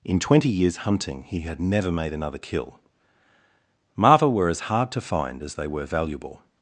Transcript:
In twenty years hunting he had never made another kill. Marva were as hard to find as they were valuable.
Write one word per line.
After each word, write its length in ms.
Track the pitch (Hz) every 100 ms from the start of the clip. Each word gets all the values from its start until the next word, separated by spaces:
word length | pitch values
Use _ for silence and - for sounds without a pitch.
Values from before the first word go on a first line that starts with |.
In 160 | - 90
twenty 300 | - 151 143
years 280 | 92 90 85
hunting 460 | 107 101 - 67
he 200 | 69 90
had 180 | 82 76
never 320 | 90 104 92
made 220 | 85 80
another 240 | 76 76 69
kill. 420 | - 82 60 - _ _ _ _ _ _ _ _ _ _ _ -
Marva 340 | 110 151 151
were 180 | 110 87
as 140 | 82
hard 300 | - 113 127
to 100 | -
find 420 | - 82 65 65
as 140 | 73 -
they 100 | 76
were 200 | 73 69
valuable. 560 | 80 82 71 69 - _ _